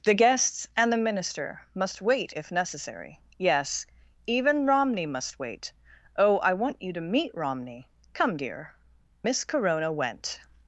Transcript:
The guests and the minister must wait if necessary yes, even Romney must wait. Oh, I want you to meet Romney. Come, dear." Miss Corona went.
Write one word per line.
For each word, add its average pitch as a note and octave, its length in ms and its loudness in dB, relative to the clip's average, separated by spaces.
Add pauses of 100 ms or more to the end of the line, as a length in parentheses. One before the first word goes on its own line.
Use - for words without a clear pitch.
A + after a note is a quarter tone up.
The G#3 120 6
guests A#3+ 600 4
and A#3 160 4
the A#3 60 2
minister G3+ 640 -4 (140)
must F#3+ 260 -4
wait A3 320 0
if D3+ 200 -8
necessary D3+ 640 -6 (180)
yes, D3+ 480 0 (400)
even C4+ 400 2
Romney C4+ 400 2
must C3 340 -8
wait. - 340 -8 (420)
Oh, G3+ 220 4
I F#3 160 2
want A#3 280 -4
you F#3 120 -8
to E3+ 80 -6
meet A3+ 340 -2
Romney. C3 540 -6 (240)
Come, A3+ 240 0
dear." C3+ 380 -8 (480)
Miss B3+ 200 -2
Corona D#3+ 480 0
went. C3 500 -6 (260)